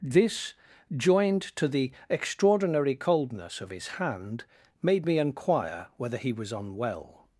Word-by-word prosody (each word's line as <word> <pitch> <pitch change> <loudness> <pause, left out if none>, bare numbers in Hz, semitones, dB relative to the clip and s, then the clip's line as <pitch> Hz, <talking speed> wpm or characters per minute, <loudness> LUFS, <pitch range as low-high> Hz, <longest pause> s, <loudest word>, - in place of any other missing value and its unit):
This, 220 - +3 0.4
joined 195 +6 +4
to 155 - +2
the 135 -2 0 0.2
extraordinary 185 -9 +3
coldness 130 - -1
of 95 0 -11
his 90 -2 -9
hand, 105 +6 -5 0.4
made 185 -1 +3
me 165 -2 +3
inquire 145 -3 0
whether 120 0 -4
he 130 -3 -2
was 110 -1 -8
unwell. 105 +2 -7
140 Hz, 130 wpm, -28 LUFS, 115-185 Hz, 0.4 s, joined